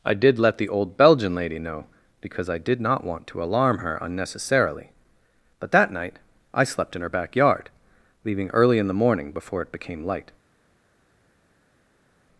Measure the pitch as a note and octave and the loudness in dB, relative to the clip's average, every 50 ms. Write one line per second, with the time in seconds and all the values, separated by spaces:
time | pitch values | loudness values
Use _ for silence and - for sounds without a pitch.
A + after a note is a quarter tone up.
0 | _ - G#2+ G2+ C3 C#3 B2+ A2+ A#2 A2+ G#2+ - G#2+ G2 G#2 G2+ G2+ F2+ F2+ - | _ 0 0 6 4 4 6 6 4 2 4 2 -4 -2 0 -2 -2 -4 4 4
1 | C#3 D#3 D#3+ C3 G#2+ F#2+ F2 F2+ F2 E2 D#2+ D#2+ E2 E2 D#2+ D2+ - _ _ _ | 6 6 6 2 2 -2 -2 -2 -4 -6 -6 -8 -8 -8 -8 -10 -12 _ _ _
2 | _ _ _ _ - G2 - - F#2 F2 F2 E2+ E2 - B2+ B2 A2+ A2+ C3+ - | _ _ _ _ -18 -10 -8 -8 -6 -4 -6 -4 -2 -2 -2 0 0 -2 -2 -2
3 | - F2 E2+ E2 - - - - E2+ E2+ G2+ A#2+ C3+ B2+ - - - E2 D#2 - | -2 -6 -8 -8 -10 -10 -8 -6 -4 -2 0 2 2 2 0 0 -2 -6 -6 -4
4 | - E2 F2 F#2 F2+ - - - - - C3+ C3 G#2+ D#2+ C#2+ - - - _ _ | -6 -6 -4 -4 -6 -6 -8 -12 -2 0 2 2 2 2 -2 -8 -14 -18 _ _
5 | _ _ _ _ _ _ _ _ _ _ _ _ - - - F3+ G3+ - F#2+ F2 | _ _ _ _ _ _ _ _ _ _ _ _ -4 2 4 4 4 4 -2 -8
6 | F2 F2+ - - _ _ _ _ _ _ - B2 C3+ - - - E2+ - - F2+ | -8 -8 -12 -16 _ _ _ _ _ _ 0 0 0 2 0 -4 -4 -4 -4 -8
7 | F2 E2+ - F#2 F2 - - B2 C#3 C#3 G2 - - - _ _ _ _ _ _ | -6 -4 -4 -4 -4 -2 0 4 4 4 4 2 -4 -18 _ _ _ _ _ _
8 | _ _ _ _ _ A2+ G2+ G2 F#2+ F2+ - A2+ A#2+ B2 A#2+ A2 G2+ G2 F#2 G2 | _ _ _ _ _ -4 -4 -4 -4 0 2 4 4 6 4 4 2 0 0 2
9 | A2+ B2 A2+ E2+ C#2+ D2 D2+ E2+ - - G2+ F2+ D#2 - - E2+ - - F2 D#2 | 4 4 2 2 -2 -8 -10 -12 -10 -6 -6 -6 -6 -6 -10 -12 -10 -10 -10 -8
10 | D#2 F#2 F#2+ D2+ - - _ _ _ _ _ _ _ _ _ _ _ _ _ _ | -6 -6 -6 -6 -8 -14 _ _ _ _ _ _ _ _ _ _ _ _ _ _
11 | _ _ _ _ _ _ _ _ _ _ _ _ _ _ _ _ _ _ _ _ | _ _ _ _ _ _ _ _ _ _ _ _ _ _ _ _ _ _ _ _
12 | _ _ _ _ _ _ _ | _ _ _ _ _ _ _